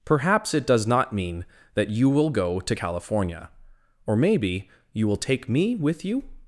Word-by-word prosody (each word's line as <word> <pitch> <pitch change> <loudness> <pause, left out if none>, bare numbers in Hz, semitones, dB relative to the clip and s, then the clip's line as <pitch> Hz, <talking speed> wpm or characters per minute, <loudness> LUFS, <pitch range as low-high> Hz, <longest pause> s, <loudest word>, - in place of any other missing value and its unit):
Perhaps 200 +9 +2
it 150 - +1
does 120 -6 +3
not 120 -1 +2
mean 90 -3 -5 0.3
that 105 0 +1
you 120 +6 +3
will 150 +3 +3
go 90 - -1
to 95 - -2
California. 85 0 -4 0.6
Or 105 0 +1
maybe 100 - +1 0.2
you 110 0 0
will 100 -1 +1
take 130 -2 -2
me 180 - +2
with 160 -1 -2
you?" 265 +7 -3
120 Hz, 175 wpm, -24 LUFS, 100-155 Hz, 0.6 s, does